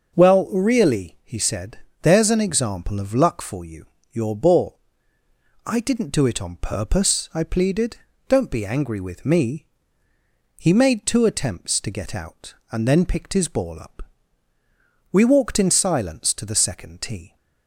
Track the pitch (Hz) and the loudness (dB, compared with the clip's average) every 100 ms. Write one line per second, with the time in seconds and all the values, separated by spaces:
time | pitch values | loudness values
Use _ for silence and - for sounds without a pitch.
0 | _ - 180 190 170 196 202 247 180 110 | _ 6 6 6 2 0 2 4 4 2
1 | 87 _ _ 110 - 92 98 - - _ | -6 _ _ -6 -4 -6 -10 -16 -20 _
2 | 151 202 214 226 208 143 117 92 - 101 | 4 4 4 0 0 -2 -2 -4 -6 -6
3 | 98 117 165 - - 92 85 80 - _ | -4 0 0 0 -12 -12 -12 -18 -20 _
4 | _ 113 107 107 160 170 107 _ _ _ | _ -6 -4 0 4 4 2 _ _ _
5 | _ _ _ _ _ _ - 233 226 247 | _ _ _ _ _ _ -4 -4 -2 -4
6 | 156 - 131 - 90 87 - - 107 185 | -4 0 0 -2 -10 -8 -6 -6 0 0
7 | 196 - - 160 160 180 185 190 233 - | 0 -2 -6 -6 -4 -2 0 -2 -6 -8
8 | _ _ _ 269 226 120 98 135 139 107 | _ _ _ 0 0 -6 -4 -4 -4 -6
9 | 92 87 123 175 117 156 _ _ _ _ | -8 -8 0 2 0 -4 _ _ _ _
10 | _ _ _ _ _ _ 160 202 269 233 | _ _ _ _ _ _ 2 4 4 2
11 | - 233 220 - 123 85 - - 113 104 | 0 2 2 0 -6 -6 -6 -6 -6 -8
12 | 101 101 82 _ - _ _ 113 113 156 | -10 -10 -12 _ -20 _ _ -4 2 2
13 | 175 175 - 196 170 113 85 82 - - | 2 -2 -2 -2 -2 -4 -6 -12 -16 -16
14 | - _ _ _ _ _ _ _ _ _ | -18 _ _ _ _ _ _ _ _ _
15 | _ 180 233 285 247 - 185 - 190 151 | _ 2 6 4 4 0 2 2 0 -2
16 | 92 78 - - 104 107 - - 87 85 | -2 -4 -6 -4 -4 -2 -2 -4 -16 -14
17 | - 101 - _ _ _ | -10 -12 -14 _ _ _